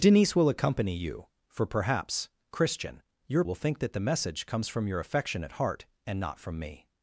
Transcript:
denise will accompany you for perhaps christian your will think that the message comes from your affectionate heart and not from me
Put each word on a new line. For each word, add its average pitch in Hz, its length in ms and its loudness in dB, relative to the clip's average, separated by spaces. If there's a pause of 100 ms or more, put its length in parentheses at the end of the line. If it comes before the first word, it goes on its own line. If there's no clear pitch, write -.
denise 202 340 8
will 160 140 6
accompany 123 460 0
you 85 320 -6 (200)
for - 200 -2
perhaps 107 640 -2 (200)
christian - 540 -4 (240)
your 151 160 0
will 87 140 -2
think 151 240 -2
that 117 140 -4
the 104 160 -2
message 92 360 -4
comes 113 220 -4
from 104 220 -4
your 90 100 -2
affectionate 85 540 -4
heart 110 320 -4 (200)
and 98 140 -4
not 82 180 -4
from 82 220 -8
me 78 300 -12 (120)